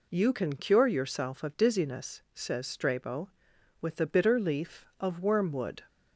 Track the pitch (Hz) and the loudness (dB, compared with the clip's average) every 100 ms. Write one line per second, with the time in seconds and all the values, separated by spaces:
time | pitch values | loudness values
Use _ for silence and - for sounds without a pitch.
0 | _ 175 226 247 170 139 - 202 262 151 | _ 0 2 2 -2 -4 4 4 6 0
1 | 135 - 131 131 151 - 233 214 147 123 | -2 -4 -6 -6 -8 2 2 2 -2 -6
2 | - - _ - - 123 131 - 143 127 | -10 -16 _ -14 -6 -6 -6 -2 -2 -2
3 | - 127 190 _ _ _ _ _ 165 - | -4 -8 -8 _ _ _ _ _ -8 -4
4 | 160 185 196 240 185 143 165 - _ _ | 2 4 4 2 2 -2 -4 -12 _ _
5 | 190 175 196 214 190 139 104 - - _ | -4 -2 0 2 0 -2 -4 -6 -18 _
6 | _ | _